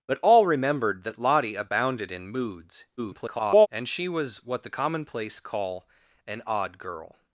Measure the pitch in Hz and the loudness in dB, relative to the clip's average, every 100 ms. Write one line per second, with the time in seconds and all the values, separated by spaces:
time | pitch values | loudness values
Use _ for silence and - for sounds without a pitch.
0 | - 139 190 233 196 143 135 147 110 95 | -4 0 8 8 8 2 2 2 0 -2
1 | 101 110 123 147 117 104 104 104 131 123 | -8 -2 2 2 2 -6 -2 0 0 -2
2 | 92 90 92 123 120 87 85 - - - | -6 -8 -6 -4 -4 -6 -16 -20 -18 -10
3 | 110 90 117 120 107 196 208 107 123 - | -8 -8 -8 -2 4 6 6 2 -6 -6
4 | 180 165 139 110 123 123 107 - 147 160 | -4 -2 -4 -8 -6 -6 -6 -4 -4 -4
5 | 147 117 110 - - 107 95 92 _ _ | -6 -8 -8 -10 -8 -6 -4 -6 _ _
6 | _ _ - 107 113 107 92 92 92 85 | _ _ -12 -10 -4 -2 -4 -8 -10 -10
7 | 82 - _ | -12 -20 _